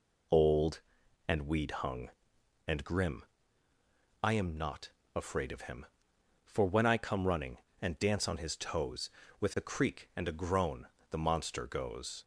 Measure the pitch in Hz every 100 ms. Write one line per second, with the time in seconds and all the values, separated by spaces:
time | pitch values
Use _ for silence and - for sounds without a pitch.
0 | _ _ _ 80 78 76 80 - _ _
1 | _ _ - 82 71 80 71 - 69 64
2 | 62 _ _ _ _ _ - 78 - 87
3 | 90 58 - _ _ _ _ _ _ _
4 | _ _ 110 110 90 78 78 67 - _
5 | _ 85 - 80 67 - - 62 - _
6 | _ _ _ _ _ - 95 107 117 117
7 | - 101 92 85 65 60 _ _ 98 76
8 | 101 104 - 85 80 - - 85 67 64
9 | - - - - 101 - - - 131 -
10 | - - 85 78 90 95 87 64 - _
11 | _ 82 80 82 - - - 71 62 58
12 | 57 -